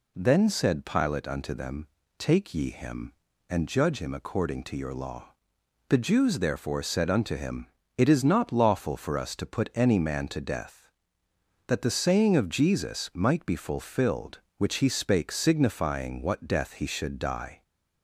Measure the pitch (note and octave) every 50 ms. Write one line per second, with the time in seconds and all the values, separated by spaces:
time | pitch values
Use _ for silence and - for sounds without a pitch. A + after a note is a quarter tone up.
0 | _ _ _ - F2+ B2 C#3 F#3 G#3+ A3 - - - G#2 E2 C#2+ - - - E2
1 | D2+ D2+ D2 C#2+ - C2+ C2+ C#2 C#2 - C#2+ - C2 C2 C#2 D2 D2+ _ _ _
2 | _ _ _ _ - - D#3 G3 G3 - - D#2+ C#2 B1 - - - A#1+ B1 A#1+
3 | A#1 - _ _ _ _ _ _ _ _ F2+ E2+ D#2+ D2+ - C3 C#3+ F3 D3 -
4 | E2 C2+ C#2 C#2 _ - - G2+ F2 D2 C#2 C2 B1+ - - C#2 C2+ C2 C2 B1+
5 | C2 C2 B1 A#1+ - _ _ _ _ _ _ _ _ _ _ _ _ _ C#3 B2+
6 | A2+ - G#3 B3+ C#4 B3+ F3+ G#2 F2+ D#2 C#2+ - - D2+ D2 C#2+ C#2+ - - F#2
7 | E2+ E2+ F#2 A2+ G#2+ - D#2+ C#2 C#2+ B1+ B1 B1 B1 _ _ _ _ _ _ -
8 | B2 A#2 D#3 C3 B2 C#3+ F#3 A#3 A3+ - B2 A#2 A#2 A2 G2 - - E2 C#2 -
9 | - D#2+ D2 C#2 B1+ - - - E2+ - - - G#2+ - - A#2 B2 B2 A2+ F#2
10 | D#2+ D#2 D2 C#2+ C#2+ C#2 - D#2 C2+ - C#2 A#1+ A1 - - - _ _ _ _
11 | _ _ _ _ _ _ _ _ _ _ _ _ _ - B2 A#2+ - A#2+ - -
12 | - F3+ F3+ G#3 A3 G#3+ F#3+ D3 G#2 E2 - - C#3+ F3+ G3+ D#3 D#2+ A1 A1 -
13 | - - _ F2 F#2 A#2+ E3 E3+ - - F2 D2+ - - D2 C#2+ - - - -
14 | B2+ A2+ D2 A#1 - - - - _ _ _ _ G2+ - - - C#3 B2+ - -
15 | - - G2+ E2+ D2+ - - - - D#3+ E3 D3+ C#3+ A2 - - E2 D2+ C#2+ C#2
16 | C2 B1+ B1+ B1+ B1+ F2 G2+ - - - F#2+ D2+ C#2 - - - D2+ C#2+ - -
17 | E2 C#2+ C#2 C2 D2 C#2 B1+ A#1+ B1 B1+ - _ _ _ _ _ _ _ _ _